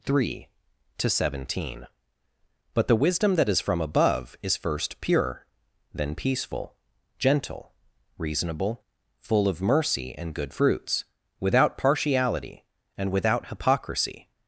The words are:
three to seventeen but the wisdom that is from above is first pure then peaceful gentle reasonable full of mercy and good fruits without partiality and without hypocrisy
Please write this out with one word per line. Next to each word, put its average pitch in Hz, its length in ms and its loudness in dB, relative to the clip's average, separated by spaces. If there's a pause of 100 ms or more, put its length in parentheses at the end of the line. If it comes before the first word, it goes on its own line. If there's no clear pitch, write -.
three 98 440 0 (500)
to 120 140 0
seventeen 80 720 -4 (880)
but 113 140 2
the 120 80 6
wisdom 180 400 2
that 151 140 2
is 95 120 0
from 87 200 0
above 78 600 0
is - 160 -2
first - 420 -4
pure 90 460 0 (480)
then 73 220 -2
peaceful 92 580 -4 (460)
gentle - 540 -2 (440)
reasonable 82 680 -2 (360)
full 104 280 2
of 87 140 0
mercy 98 560 0
and 82 160 -6
good 73 220 -4
fruits - 500 0 (380)
without 120 360 2
partiality 127 840 0 (340)
and 98 140 -2
without 107 360 0
hypocrisy - 840 -2 (200)